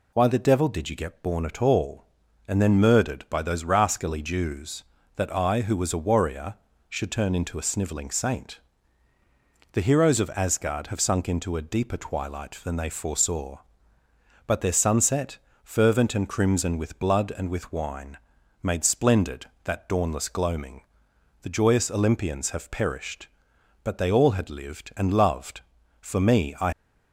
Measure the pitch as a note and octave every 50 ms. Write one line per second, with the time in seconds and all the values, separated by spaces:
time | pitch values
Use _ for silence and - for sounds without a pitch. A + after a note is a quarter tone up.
0 | _ _ _ A#2 B2 B2 B2 B2 - C#3 C3+ C3 D#3 D3 G2 F2 C#2+ - D#2 -
1 | D#2+ E2+ _ _ - F2+ E2+ E2+ E2 D#2+ - - A#2 C3+ C3 F#2 D2 C#2 C#2+ -
2 | _ _ _ _ _ _ _ _ _ - G2 G2 G#2 G#2 G#2 G2 G2+ A2+ A#2+ A2+
3 | F2+ D2 C#2+ C2+ - _ - D#2+ D#2+ E2+ E2+ E2 E2 E2 F#2 G#2 G#2+ G2 - -
4 | - E2 D#2 D#2 D2+ D#2 F2 F2+ F2 D#2 C#2+ C#2 C#2+ - - - _ _ _ _
5 | _ _ _ - G2 - - F#2+ F2+ F2+ G#2 A#2+ A2 G2 A2+ F2 F2+ E2+ - E2+
6 | D#2 G2+ A2+ A2 F2+ D2+ C2 C#2 C#2+ F#2+ G#2 _ _ _ _ _ _ _ - -
7 | A2 F2 - - G#2+ F#2+ F#2 F2+ E2+ - - - - - - G#2 G2 E2 E2 D2
8 | C#2 C#2 - - - B2+ C3 E2 - - - - _ _ _ _ _ _ _ _
9 | _ _ _ _ _ _ _ _ _ _ _ _ _ _ - A2 E2+ A2+ C#3 D3+
10 | E3 D#3+ C3+ A2 G2+ - - G2 F#2+ F2+ - - - D2+ D2 D2 C#2+ - - -
11 | - - G2 F#2 F2 - F2 E2+ - F#2 E2+ D#2+ D#2 D#2 - A2+ A#2+ A#2+ - -
12 | - - - D2 C#2 C#2+ C#2+ D2 C#2+ - - - - F2+ E2+ E2 E2 D#2+ - -
13 | - D#2+ D2+ - - - E2+ D#2 C#2 C2+ C2+ - _ _ _ _ _ _ _ _
14 | _ _ _ _ _ _ _ _ _ - A2 G#2 - F#2 - - - G#2+ G#2+ A2+
15 | - - C3+ D3 C3 - - _ _ _ _ _ _ - - A#2 A2 A2+ G#2+ B2
16 | A#2+ A2 - G#2+ G2 - - - G2 F#2+ F#2+ F2+ F2+ F2 E2+ D#2+ D#2+ - - _
17 | F#2 F#2+ G2 G2+ G#2 G2 - - F#2+ F2 F2+ F2 - - - E2 D#2 D2 C#2 C#2
18 | C#2 C#2 C#2+ - _ _ _ _ _ _ _ _ - F2+ F2 E2 - - - _
19 | A#2 A#2+ A#2+ G#2+ F2+ D2 C2 B1+ - - _ _ _ - E2+ - _ - G2 F2+
20 | F2 E2 D#2 D#2 - - _ F#2+ F2+ E2+ E2+ D#2 C#2 B1+ C2+ C2 _ _ _ _
21 | _ _ _ _ _ _ _ _ - G2+ E2+ - G#2+ A2+ A#2+ A#2+ - - G2 G#2
22 | G#2 G#2+ A2+ - G2+ E2 C#2+ C#2 - - - E2 - - - - A2+ E2 C2 C2
23 | - - - _ - _ _ _ _ _ _ _ _ _ _ _ _ A2 F#2+ -
24 | F#2+ F2+ G2+ A#2+ C#3+ D3 G2+ F#2 F2 - D2+ C#2+ C#2 C#2 D2+ - - - - -
25 | G2 F2+ G2 G#2+ G#2+ F2+ C2 B1+ - - - - _ _ _ _ _ _ _ _
26 | - - - F#2+ F#2+ G#2 B2 A2 D#2 C#2+ - - F#2 F2+ F2+ _ _ _ _ _
27 | _ _